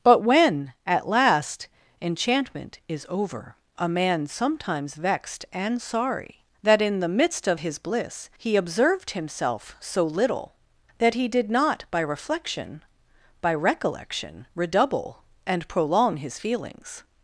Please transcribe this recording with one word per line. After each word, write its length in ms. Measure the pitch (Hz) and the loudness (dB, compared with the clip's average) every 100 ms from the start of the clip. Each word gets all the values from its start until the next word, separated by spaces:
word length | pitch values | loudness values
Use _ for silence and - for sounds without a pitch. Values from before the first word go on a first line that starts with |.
But 200 | 240 226 | 8 8
when, 500 | 214 294 320 147 139 _ - | 8 6 6 2 -6 _ 0
at 200 | 175 - | 0 2
last, 600 | 220 262 151 143 - - _ _ _ | 2 4 4 0 -12 -16 _ _ _
'enchantment' 800 | 170 165 - 262 254 143 - - - | -6 -2 0 0 -2 -10 -14 -16 -10
is 180 | 156 - | -10 -6
over, 480 | 185 202 117 - - _ - | -4 -4 -6 -12 -20 _ -6
a 100 | 175 | -2
man 380 | 175 185 170 | 0 2 0
sometimes 720 | 147 - 262 311 - 151 143 | -2 -2 -2 -2 -4 -4 -6
vexed 500 | 147 180 180 - - - | -4 -2 -2 -4 -14 -12
and 260 | 185 202 240 | -6 -4 -4
sorry 640 | - 226 262 185 - - _ _ | -4 -2 -2 -4 -8 -20 _ _
that, 180 | 208 214 | 4 4
in 200 | 208 196 | 4 0
the 60 | 170 | 0
midst 400 | 196 339 - - | 2 2 0 -2
of 120 | 165 | -2
his 200 | 165 143 | -4 -6
bliss, 520 | 165 226 175 - - _ | -4 -4 -4 -12 -18 _
he 180 | 233 202 | 2 2
observed 540 | 175 170 285 381 - | 2 2 4 2 -4
himself 680 | 190 156 - 135 110 - - | -8 -8 -2 -2 -2 -8 -16
so 240 | - 196 160 | -4 0 0
little; 500 | 160 247 170 - _ _ _ _ _ | 2 0 0 -8 _ _ _ _ _
that 160 | 233 233 | 2 2
he 120 | 247 | 0
did 220 | 247 214 | 0 2
not, 340 | 240 302 - - | 2 2 -2 -4
by 80 | 175 | -2
reflection, 840 | 151 147 - 320 - - 90 156 _ _ _ _ _ _ | -2 -4 -4 -6 -4 -8 -10 -14 _ _ _ _ _ _
by 120 | 170 | -2
recollection, 960 | 156 180 320 175 - - - 76 82 123 - | 2 0 0 -4 -4 -10 -10 -10 -16 -14 -6
redouble 680 | 175 190 269 143 - - _ _ - | 0 2 2 0 -6 -14 _ _ -4
and 220 | 180 156 | -4 -2
prolong 480 | 190 151 185 240 156 | -2 2 2 2 0
his 220 | 135 - | -8 -8
feelings 640 | 214 233 135 - - - _ _ | -4 -4 -6 -14 -18 -20 _ _